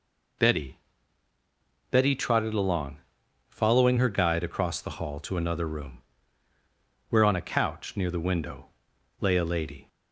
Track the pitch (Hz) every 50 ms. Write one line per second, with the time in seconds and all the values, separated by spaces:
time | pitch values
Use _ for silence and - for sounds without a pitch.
0 | _ _ _ _ _ _ _ _ 117 117 110 82 69 67 - _ _ _ _ _
1 | _ _ _ _ _ _ _ _ _ _ _ _ _ _ _ _ _ _ - 127
2 | 131 139 139 135 - - 117 113 107 113 107 107 98 95 87 80 73 69 69 71
3 | _ _ _ _ _ _ _ _ _ _ _ - 107 107 117 127 127 123 127 120
4 | 127 120 98 - 92 85 82 82 85 85 - - 92 85 82 - - 92 78 -
5 | 87 76 73 73 - - 95 87 82 85 85 78 85 78 78 76 71 67 67 -
6 | _ _ _ _ _ _ _ _ _ _ _ _ _ _ _ _ _ _ _ _
7 | _ _ 120 110 110 104 98 87 - - - 143 120 80 78 - - - - 104
8 | 92 90 85 87 82 90 90 85 76 69 65 69 69 _ _ _ _ _ _ _
9 | _ _ _ _ 104 95 92 90 85 82 87 85 78 73 73 71 - _ _ _
10 | _ _